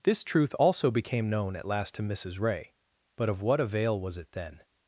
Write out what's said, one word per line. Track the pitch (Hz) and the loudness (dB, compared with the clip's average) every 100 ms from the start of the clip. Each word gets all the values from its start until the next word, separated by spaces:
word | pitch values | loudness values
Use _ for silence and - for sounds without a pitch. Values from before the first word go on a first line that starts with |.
This | - 214 | 2 2
truth | - 165 147 - | 2 2 2 4
also | 160 180 135 | 4 4 2
became | 117 - 120 110 | 0 0 -2 0
known | 107 98 95 | 0 -2 -6
at | |
last | 98 104 98 | -4 -4 -4
to | - | -6
Missus | 104 98 95 92 | -4 -4 -6 -2
Ray, | 110 90 - _ _ _ _ - | -2 -2 -8 _ _ _ _ -2
but | 110 | -2
of | 95 | 0
what | 104 147 | 0 2
avail | 117 107 113 104 | 2 0 0 0
was | 92 85 | -4 -8
it | 82 | -10
then? | - 82 69 _ _ | -10 -10 -14 _ _